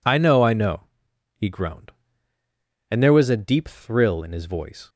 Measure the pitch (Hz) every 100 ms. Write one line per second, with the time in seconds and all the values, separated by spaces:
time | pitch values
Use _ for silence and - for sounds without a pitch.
0 | 127 143 165 135 117 110 104 82 _ _
1 | _ _ _ _ 104 90 87 87 - _
2 | _ _ _ _ _ _ _ _ _ 113
3 | 139 151 127 117 101 143 - - - 117
4 | 113 82 82 85 82 87 71 - -